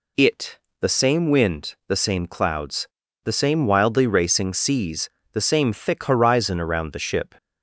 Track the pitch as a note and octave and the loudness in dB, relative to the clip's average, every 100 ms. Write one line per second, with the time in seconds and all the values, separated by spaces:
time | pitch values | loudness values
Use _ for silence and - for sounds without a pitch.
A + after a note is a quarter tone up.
0 | _ - - - - - _ _ F#2 - | _ 2 2 2 -16 -16 _ _ -4 0
1 | C3 D#3+ E3 C#3+ G#2 D#2 - - _ F#2+ | 0 2 2 2 2 0 -10 -18 _ -2
2 | - F#2+ F2 - F#2 D#2 D2 - - _ | 0 -2 -4 -2 -2 -2 -8 -10 -12 _
3 | _ _ - - C#3+ D#3+ B2 G2 A2 A2+ | _ _ -6 -2 0 0 4 4 4 2
4 | B2+ F#2+ F2 - F#2+ F#2 - C#3 F2+ D#2 | 2 2 2 -2 -2 -4 -2 -2 -4 -6
5 | - _ _ A2 - D#3 C3 G#2 - - | -12 _ _ -6 -2 0 0 -2 -4 -4
6 | - B2+ A#2 B2 G2+ F2 E2 E2 D#2+ D#2+ | 0 2 4 2 0 -4 -2 -2 -4 -8
7 | - F#2 - _ _ _ | -4 -4 -4 _ _ _